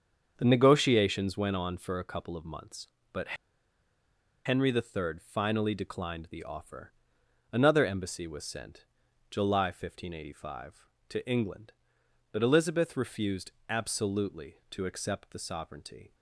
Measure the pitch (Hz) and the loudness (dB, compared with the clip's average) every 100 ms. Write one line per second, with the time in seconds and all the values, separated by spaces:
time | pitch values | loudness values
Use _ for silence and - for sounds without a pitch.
0 | _ _ _ _ 123 127 135 147 - 113 | _ _ _ _ 4 8 8 8 6 6
1 | 98 - 98 98 101 95 90 90 - 90 | 4 2 -2 -2 -2 0 -4 -6 -6 -6
2 | 90 90 - 85 80 76 - - - _ | -6 -8 -6 -10 -8 -12 -12 -16 -16 _
3 | _ - - - _ _ _ _ _ _ | _ -8 -8 -10 _ _ _ _ _ _
4 | _ _ _ _ - 131 135 120 - 101 | _ _ _ _ -2 2 4 2 -2 -4
5 | 87 82 - - 104 110 107 101 95 - | -4 -6 -6 -2 0 2 0 -2 -6 -6
6 | 87 82 82 85 - 76 - 67 - _ | -8 -8 -10 -12 -10 -10 -12 -16 -16 _
7 | _ _ _ _ _ 117 143 151 98 95 | _ _ _ _ _ 4 6 6 2 0
8 | 90 - 85 73 - - 53 - _ _ | -6 -8 -8 -8 -10 -12 -14 -18 _ _
9 | _ _ _ - 101 98 92 - 85 - | _ _ _ 0 2 2 0 -4 -12 -10
10 | 92 82 76 73 76 65 67 - _ _ | -10 -10 -12 -12 -12 -12 -14 -18 _ _
11 | _ 107 127 123 101 - 110 _ _ _ | _ -6 0 0 0 -6 -18 _ _ _
12 | _ _ _ 104 120 156 165 165 165 - | _ _ _ 0 6 6 4 0 0 -2
13 | 123 - 101 95 - _ - 113 110 - | -4 -2 -2 -2 -6 _ -4 -4 -2 -2
14 | 104 101 101 80 69 - _ - 92 - | 0 0 -2 -4 -14 -18 _ -6 -6 -4
15 | - 98 - 107 - 85 80 73 - - | -6 -6 -8 -14 -8 -8 -8 -14 -16 -18
16 | 98 _ | -20 _